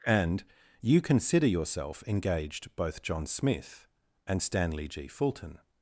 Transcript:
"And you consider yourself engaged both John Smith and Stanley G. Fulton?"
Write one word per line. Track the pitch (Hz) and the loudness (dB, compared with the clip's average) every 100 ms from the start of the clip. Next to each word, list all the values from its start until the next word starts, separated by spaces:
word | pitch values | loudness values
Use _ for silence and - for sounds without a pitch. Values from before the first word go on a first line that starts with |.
"And | - 107 82 95 - _ _ _ | 4 4 4 0 -6 _ _ _
you | 113 165 | 4 4
consider | - 135 - 170 143 | 6 2 4 4 4
yourself | 87 78 - 71 76 - | 2 -2 -6 -8 -10 -2
engaged | 101 95 85 76 - - - | -2 0 -2 -2 -10 -12 -4
both | 82 - | -4 -4
John | - 82 76 | -6 -6 -4
Smith | - 135 95 - - _ _ _ _ - | -2 -2 -2 -6 -20 _ _ _ _ -4
and | 95 | -4
Stanley | - 98 85 76 76 | -2 -2 -2 -2 -8
G. | - 69 | -10 -12
Fulton?" | - 143 - 82 - _ _ | -2 -2 -2 -12 -16 _ _